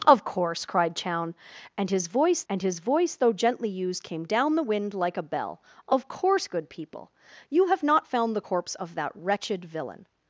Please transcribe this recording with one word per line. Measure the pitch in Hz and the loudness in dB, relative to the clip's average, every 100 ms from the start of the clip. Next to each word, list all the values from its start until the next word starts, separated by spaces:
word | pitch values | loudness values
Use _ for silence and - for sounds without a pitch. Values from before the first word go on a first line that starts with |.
| - | 8
"Of | 240 | 6
course," | - - 175 165 | 4 -2 -2 -2
cried | - 190 170 | -2 2 2
Chowne, | 170 185 170 165 170 - - - - | -2 -4 -2 -4 -8 -18 -20 -12 -6
and | 190 | 0
his | 190 170 | 0 0
voice | 226 330 339 - | 2 2 2 -2
and | 196 | -2
his | 190 170 | -2 -2
voice, | 185 302 339 | 0 0 0
though | - 240 | 2 2
gently | 196 233 254 233 | 4 0 0 -6
used, | 185 185 180 | -2 -4 -4
came | - 165 | -6 -8
down | 165 214 294 | -2 0 2
the | 311 | 0
wind | 254 208 208 | 0 -2 -2
like | 202 180 180 | -2 -2 -2
a | |
bell; | 160 147 101 85 _ - - | -6 -6 -6 -10 _ -20 0
"of | 262 - | 0 0
course, | - 370 392 - | -2 2 2 0
good | 175 151 | -6 -6
people, | - 151 - - _ - - - | -14 -12 -14 -18 _ -20 -20 0
you | 311 381 | 2 4
have | 381 | 2
not | 294 311 - | 4 2 2
found | 247 226 | 0 0
the | 214 | -2
corpse | - 180 - - | -2 -2 -2 -10
of | 170 | -8
that | 165 147 | -6 -6
wretched | - 175 202 - 190 | -4 -2 -2 -2 -6
villain." | 175 160 127 85 - _ | -6 -8 -8 -12 -20 _